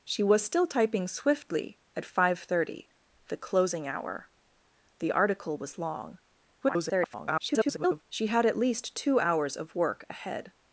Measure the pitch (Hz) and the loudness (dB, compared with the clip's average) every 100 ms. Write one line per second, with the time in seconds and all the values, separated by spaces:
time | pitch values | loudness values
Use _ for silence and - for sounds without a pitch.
0 | - - 202 208 208 339 359 262 220 220 | -6 0 4 4 4 0 2 2 2 0
1 | 180 - 285 285 - 165 - - _ - | -4 0 0 0 0 -4 -4 -14 _ -10
2 | - - 180 175 - 175 160 - - _ | -4 2 2 2 -2 0 0 -6 -16 _
3 | _ _ - - - 185 180 170 143 135 | _ _ -10 -10 0 2 2 -2 -6 -6
4 | - - - _ _ _ _ _ _ _ | -6 -10 -12 _ _ _ _ _ _ _
5 | 160 - 202 196 - 151 - - 165 151 | -2 2 2 2 -4 -6 -8 -6 -6 -6
6 | - 180 _ _ _ _ 269 - 156 185 | -10 -16 _ _ _ _ 0 0 0 0
7 | 175 - - 156 - 285 285 - 370 - | 0 -4 -4 -4 0 0 0 0 0 0
8 | _ - 220 233 233 208 254 220 - - | _ -4 0 2 2 2 0 0 -6 -4
9 | 294 262 170 165 143 - 160 175 160 - | 0 2 2 2 0 -4 -8 0 0 -2
10 | - - - - - _ _ | -10 -12 -8 -8 -10 _ _